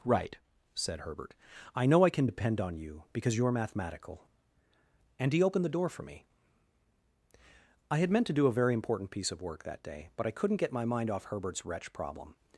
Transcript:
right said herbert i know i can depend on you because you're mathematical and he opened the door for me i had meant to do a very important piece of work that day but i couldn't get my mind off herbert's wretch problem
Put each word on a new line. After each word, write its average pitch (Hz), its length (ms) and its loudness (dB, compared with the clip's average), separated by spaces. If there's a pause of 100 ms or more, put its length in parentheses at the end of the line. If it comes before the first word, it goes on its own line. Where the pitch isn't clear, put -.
right 104 340 0 (360)
said - 280 -6
herbert - 340 -10 (400)
i 127 100 2
know 165 180 8
i 180 60 8
can 139 180 2
depend 110 360 0
on 90 160 -2
you 78 360 -12
because 113 240 0
you're 123 140 2
mathematical 95 760 -6 (920)
and 135 140 2
he 170 100 4
opened 185 220 2
the 160 40 -2
door 170 200 -2
for - 140 -10
me - 220 -16 (1700)
i 151 80 2
had 180 120 2
meant 220 160 4
to 170 60 -2
do 143 140 6
a 123 60 6
very 123 220 4
important 104 360 -2
piece 95 200 -4
of 85 100 -12
work 82 220 -8
that - 200 -10
day 78 320 -12
but 113 120 -4
i 110 40 0
couldn't 208 260 -2
get 170 140 -2
my 120 140 -4
mind 117 240 0
off 98 160 -4
herbert's 95 400 -6
wretch 85 280 -10
problem 78 420 -10 (240)